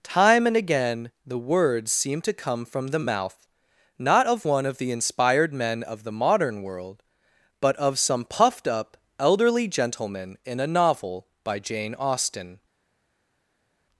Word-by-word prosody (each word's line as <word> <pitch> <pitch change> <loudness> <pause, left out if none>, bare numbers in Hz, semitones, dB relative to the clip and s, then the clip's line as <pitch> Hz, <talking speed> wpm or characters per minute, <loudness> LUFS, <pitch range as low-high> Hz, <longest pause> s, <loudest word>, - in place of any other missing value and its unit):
Time 225 +6 +6
and 230 -1 +3
again 125 - -1
the 125 -3 -7
words 120 -4 +1
seem 140 +6 +1
to 215 - -2
come 125 -11 -5
from 130 +2 -6
the 160 +4 -2
mouth, 100 -10 -5 0.5
not 230 - +4
of 235 -6 -1
one 140 -3 +1
of 135 -1 -4
the 125 -1 -4
inspired 125 +6 +2
men 115 -3 -3
of 110 -1 -11
the 110 - -9
modern 115 - +1
world, 95 +1 -12 0.6
but 135 -1 +2
of 140 -2 0
some 125 -2 +2
puffed 235 - +2
up 110 -1 -4 0.2
elderly 235 - +3
gentleman 105 - -5
in 125 0 -7
a 135 - -1
novel 160 - 0 0.2
by 100 - -4
Jane 110 +2 -6
Austen. 125 -9 -3
125 Hz, 150 wpm, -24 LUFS, 115-160 Hz, 0.6 s, Time